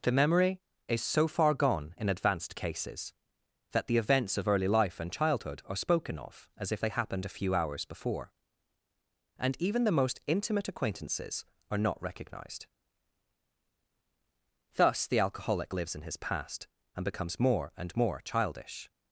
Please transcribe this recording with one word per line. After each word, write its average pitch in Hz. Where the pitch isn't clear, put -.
The 127
memory 170
is -
so 156
far 156
gone 85
in 104
advanced 95
cases -
that -
the 117
events 117
of 95
early 98
life 104
and 85
childhood 117
are 98
spoken 165
of -
as 98
if 107
they 110
happened 98
a -
few 92
hours 76
before, 82
and 131
even 214
the 208
most 135
intimate 196
acquaintances -
are 104
not 104
recognized. -
Thus 156
the 117
alcoholic 95
lives 87
in 80
his 78
past -
and 92
becomes 90
more 104
and 87
more 101
childish. -